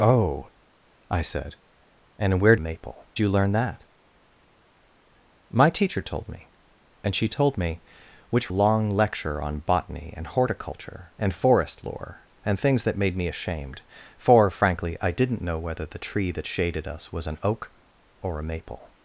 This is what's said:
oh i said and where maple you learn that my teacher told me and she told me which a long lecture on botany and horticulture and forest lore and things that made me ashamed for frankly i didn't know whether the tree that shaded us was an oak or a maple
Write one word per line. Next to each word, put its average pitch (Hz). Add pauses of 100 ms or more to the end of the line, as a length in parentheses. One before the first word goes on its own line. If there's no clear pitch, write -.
oh 107 (640)
i 87
said - (600)
and 95
where 110
maple 80
you 104
learn 98
that 110 (1700)
my 135
teacher 185
told -
me - (540)
and 98
she 110
told 139
me 82 (480)
which 123
a 92
long 107
lecture 95
on 76
botany 78
and 80
horticulture -
and 95
forest 117
lore - (160)
and 101
things 139
that 110
made 95
me 90
ashamed 76 (360)
for 113
frankly 87
i 90
didn't 123
know 85
whether 82
the 92
tree 95
that 80
shaded 80
us 76
was 82
an 78
oak 107 (480)
or 85
a 78
maple 80 (120)